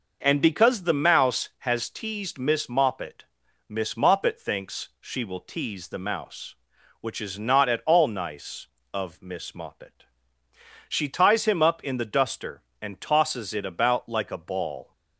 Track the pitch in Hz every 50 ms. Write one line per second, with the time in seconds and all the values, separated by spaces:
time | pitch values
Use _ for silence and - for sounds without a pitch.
0 | _ _ _ _ - 139 143 147 139 165 151 - 220 254 254 202 180 175 156 143
1 | 147 170 170 151 135 127 120 - - - _ _ - 127 120 120 - - _ -
2 | - 220 220 208 196 - - - 127 143 156 147 - - 123 135 139 131 - -
3 | 85 76 - - - _ _ _ _ _ _ _ _ _ 104 110 110 - - 117
4 | 131 165 196 190 - - - _ _ - 104 98 98 - - - - - _ _
5 | - - - 131 120 95 92 87 _ - - 170 143 117 104 95 - - - 95
6 | 92 104 101 80 69 - - - - - - _ _ _ _ _ _ _ _ _
7 | - 113 110 - 110 98 90 98 107 117 131 139 139 127 120 - _ 156 165 175
8 | 156 123 104 98 87 80 76 73 - - - - - _ _ _ _ _ - 98
9 | 95 90 85 _ 95 90 90 82 - - _ 92 82 78 _ _ - - _ _
10 | - _ _ _ _ _ _ _ _ _ _ _ - - - - - _ - -
11 | 156 135 - - 180 202 220 220 - 220 202 170 156 165 165 - - 143 131 120
12 | 117 104 - 143 135 120 - - - 82 73 - _ _ _ _ 110 104 98 _
13 | - - 151 156 151 - - 127 107 95 107 104 95 95 85 85 117 123 123 120
14 | - - 117 110 104 - 98 82 82 - 92 95 87 78 71 65 64 _ _ _
15 | _ _ _